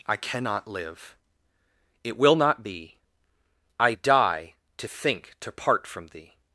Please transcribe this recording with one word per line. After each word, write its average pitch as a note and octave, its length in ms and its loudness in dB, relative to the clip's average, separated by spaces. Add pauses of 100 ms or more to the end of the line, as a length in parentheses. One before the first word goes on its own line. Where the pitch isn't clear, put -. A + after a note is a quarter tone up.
I G#2 100 -2
cannot A2+ 500 -6
live; E2+ 480 -12 (880)
it A2+ 140 -8
will C#3+ 180 6
not D3 280 0
be: F2 340 -14 (800)
I A#2+ 140 4
die G#2+ 640 2 (240)
to A#2 100 -10
think - 540 -6
to - 120 -12
part - 360 0
from E2+ 200 -16
thee. D#2+ 280 -20 (180)